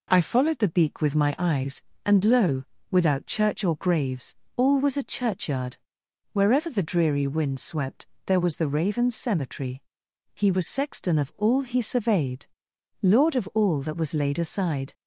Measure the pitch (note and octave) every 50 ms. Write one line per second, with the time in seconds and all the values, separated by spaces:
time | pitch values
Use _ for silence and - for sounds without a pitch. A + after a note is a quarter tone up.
0 | _ - F#3 F3+ E3 - - A#3+ C#4+ D#4+ D#4 _ A3 E3+ _ F3+ D#3+ D3+ _ -
1 | D#3 D3 C#3+ D3+ D3 C#3+ C#3+ - F3+ F3 D3+ C3+ C3 C#3 - - _ - - -
2 | _ G#3 G3+ G3 F#3 G#3+ B3 B3 G#3 D#3+ C3+ C3 C3 _ - - - _ - F3+
3 | D#3+ D#3 C#3+ C3+ - - - - G#3+ G#3+ - - - F3+ D#3+ - - F3+ F3 D#3+
4 | C#3 C3 C3 B2+ - - - - - - _ - B3+ C4+ C#4 C#4 C4 C#4+ C4 C#4+
5 | C4 - - - B3 A#3 - - - - C#3 C3 B2+ B2+ - _ _ _ _ _
6 | _ _ _ _ _ _ _ G3+ G3 G3+ A#3+ D4 - E4 A#3+ G#3 E3 - - F3
7 | E3+ D#3 C#3+ C#3+ C#3 C#3 C#3 D#3 D#3 C#3 C3+ C3 - - - D3+ C#3 C3+ - _
8 | - - - _ _ - F#3+ F3+ E3+ F3 - - E3 C#3+ C#3 D3+ E3+ G3+ G3 A#3+
9 | A#3+ B3 A#3 - - B3 G#3 D#3 C3+ - - - C3+ B2+ B2+ C3+ _ _ _ _
10 | _ _ _ _ _ _ _ - G#3 G3 F3 F#3 F3 - - - C#4+ - - -
11 | - F#3 D#3+ D3+ C#3+ - _ - G#3 A3 B3 C4+ C4+ B3 A#3+ B3+ A3+ - - B3
12 | G#3 A#3+ G#3+ F3 C#3+ B2+ B2+ C3 - _ _ _ _ _ _ _ _ _ _ _
13 | - F#3 G3 B3 D4 E4 C#4+ C4 F#3 - _ A3 G#3+ G3 D#3+ C#3 C3+ D3+ D#3 E3
14 | E3 - - D3+ C#3+ C#3 C#3+ D#3+ E3+ - - - F#3 E3+ D3+ C3+ C3+ C3 - _
15 | _